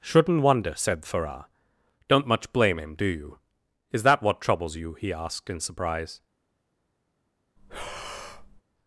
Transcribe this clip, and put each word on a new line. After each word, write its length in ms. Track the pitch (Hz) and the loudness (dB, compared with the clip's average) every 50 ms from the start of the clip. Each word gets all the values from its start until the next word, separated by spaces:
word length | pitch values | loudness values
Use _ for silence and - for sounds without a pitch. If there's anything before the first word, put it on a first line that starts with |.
"Shouldn't 400 | - - - 160 165 180 175 156 | -10 6 4 6 6 6 2 4
wonder," 320 | 135 139 135 117 95 85 76 | 6 6 4 4 2 -4 -4
said 320 | - - 110 92 78 - | -2 -2 -2 -2 -2 -4
Farrar. 400 | - - 90 80 73 65 67 - _ _ _ _ _ _ _ _ _ _ _ _ | -4 -4 -4 -4 -4 -8 -12 -14 _ _ _ _ _ _ _ _ _ _ _ _
"Don't 180 | - 139 139 - | 4 4 4 4
much 260 | 120 113 110 - - | 2 0 0 0 -2
blame 280 | - 127 113 101 87 82 | 2 4 4 4 2 0
him, 160 | 78 78 78 | -6 -10 -6
do 100 | 80 101 | -4 -2
you? 340 | 98 85 78 71 73 - _ _ _ _ _ _ _ _ _ _ _ | -2 -2 -4 -8 -14 -18 _ _ _ _ _ _ _ _ _ _ _
Is 100 | - 113 | -4 4
that 220 | 107 135 143 - 107 | 6 6 6 6 4
what 180 | 104 98 - | 0 0 2
troubles 340 | - - 104 85 85 80 78 | 0 0 0 0 0 -8 -8
you?" 200 | 82 82 82 80 | -8 -10 -10 -10
he 180 | - - 98 85 | -6 -6 -6 -4
asked, 340 | 80 82 82 - - _ | -4 -6 -8 -8 -8 _
in 120 | - 92 82 | -10 -8 -8
surprise. 640 | - - 90 - 90 85 82 82 82 - - - _ _ _ _ _ _ _ _ _ _ _ _ _ _ _ _ _ _ _ _ _ _ _ _ _ _ _ _ - - - - - - - - - - - - - - - - - - - - _ _ _ _ _ | -8 -8 -6 -4 -4 -2 -2 -4 -6 -8 -12 -20 _ _ _ _ _ _ _ _ _ _ _ _ _ _ _ _ _ _ _ _ _ _ _ _ _ _ _ _ -20 -16 -12 -12 -12 -12 -12 -12 -12 -12 -14 -14 -16 -16 -18 -18 -20 -20 -20 -20 _ _ _ _ _